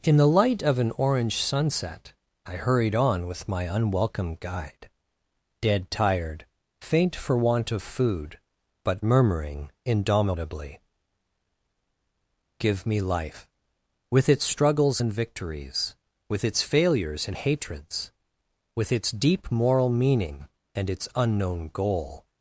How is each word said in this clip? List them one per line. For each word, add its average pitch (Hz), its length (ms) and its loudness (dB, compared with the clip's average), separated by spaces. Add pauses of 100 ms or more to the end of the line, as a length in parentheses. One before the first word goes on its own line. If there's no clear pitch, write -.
In 147 140 6
the 147 100 8
light 196 360 4
of 139 160 2
an 117 180 2
orange 135 380 0
sunset - 760 -2 (340)
I 92 60 -10
hurried 113 420 2
on 107 320 2
with 90 200 -8
my 90 180 -2
unwelcome 98 720 0
guide, 87 500 -8 (720)
dead 101 300 0
tired, 87 560 0 (320)
faint 170 360 0
for - 220 -2
want 120 340 2
of 107 120 -4
food, 90 560 -2 (420)
but 95 200 -2
murmuring 82 680 2 (140)
indomitably: 92 960 0 (1800)
"Give 104 280 0
me 107 160 0
life, 85 440 -4 (640)
with 131 200 4
its 139 160 2
struggles 147 560 0
and 117 120 0
victories, 82 840 -6 (340)
with 104 140 -2
its 110 180 0
failures 127 640 0
and - 100 -6
hatreds, - 760 -6 (640)
with 113 180 -2
its 113 180 -2
deep 120 400 0
moral 127 380 2
meaning 117 580 0 (280)
and 98 160 -2
its - 240 -6
unknown 95 540 0
goal!" 90 580 -4 (140)